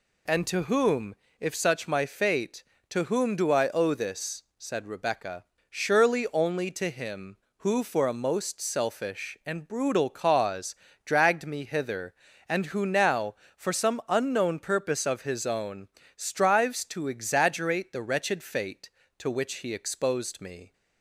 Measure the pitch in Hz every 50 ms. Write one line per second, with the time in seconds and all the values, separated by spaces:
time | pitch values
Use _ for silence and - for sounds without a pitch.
0 | _ _ _ _ _ - 160 170 170 - 180 185 156 139 233 277 269 214 156 127
1 | 110 101 98 _ _ _ _ _ - 160 - - - 175 165 - - 170 151 143
2 | 143 139 - - 208 208 175 131 113 - - - _ _ _ _ _ _ - 185
3 | 170 - 214 247 254 233 208 170 185 151 147 139 135 135 - 165 165 160 147 120
4 | 113 98 95 - - - - - _ _ _ _ - - 117 110 104 104 107 95
5 | - 117 110 _ - 95 90 87 _ _ _ _ _ _ - - - - 202 214
6 | 233 240 240 247 240 - - 160 165 170 180 180 185 185 - - 196 175 123 127
7 | 127 110 101 98 95 95 98 _ _ _ _ _ - 196 220 247 233 - - 160
8 | 139 127 120 120 123 131 160 202 - - - - - - - 139 117 113 - -
9 | 107 98 98 - - - - _ _ 156 160 170 151 _ 214 240 269 277 240 180
10 | 143 131 _ - - 165 156 135 113 101 95 95 92 - - _ _ - _ _
11 | _ - 175 151 156 170 175 160 147 151 151 143 139 - 147 151 139 117 104 95
12 | 90 90 _ _ _ - _ _ _ - 160 185 185 147 180 208 202 190 185 202
13 | 202 175 135 117 107 104 - _ _ _ _ _ - 185 175 - - 220 233 233
14 | - - 180 220 247 277 254 226 190 175 165 156 - - 196 196 196 - 151 -
15 | - 143 131 117 - 139 131 117 - 123 113 113 107 101 98 98 98 _ _ _
16 | _ - _ - - - - - 190 185 196 214 233 247 247 - - _ - 185
17 | 151 139 123 117 113 - - 139 151 180 - 160 165 165 165 180 196 _ - 131
18 | 113 110 131 151 - - 202 170 - - - 123 104 95 95 _ - - _ _
19 | _ _ _ _ - 139 117 127 135 - - - - 123 110 101 - - - _
20 | 135 131 127 123 117 - - - 101 92 90 85 - - _ _ _ _ _ _